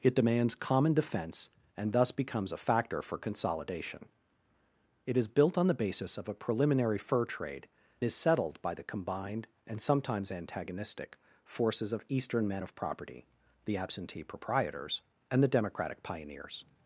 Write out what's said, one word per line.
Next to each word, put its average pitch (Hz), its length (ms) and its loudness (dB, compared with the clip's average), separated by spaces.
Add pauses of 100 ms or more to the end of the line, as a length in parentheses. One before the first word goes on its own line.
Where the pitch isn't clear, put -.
It 131 140 4
demands 117 400 4
common 139 380 4
defense 95 580 -2 (260)
and 104 160 -2
thus 123 180 4
becomes 107 400 -2
a 85 60 -6
factor 113 440 0
for - 160 -6
consolidation. 85 880 -4 (1000)
It 127 120 0
is 117 100 2
built 147 300 6
on 180 100 6
the 175 60 6
basis 98 440 -2
of 101 100 -8
a 104 60 -4
preliminary 123 640 2
fur 120 280 2
trade, 71 420 -8 (360)
is 120 120 0
settled 135 460 2
by 85 120 -2
the - 100 -10
combined 98 600 -6 (220)
and 107 120 -6
sometimes 120 520 0
antagonistic 90 840 -8 (280)
forces 113 480 0
of 110 160 -4
eastern 123 400 0
men 98 160 -4
of - 140 -12
property 64 500 -8 (400)
(the 107 100 0
absentee 92 460 -6
proprietors) 78 800 -4 (300)
and 131 100 6
the 139 60 6
democratic 104 560 0
pioneers. 73 600 -10 (220)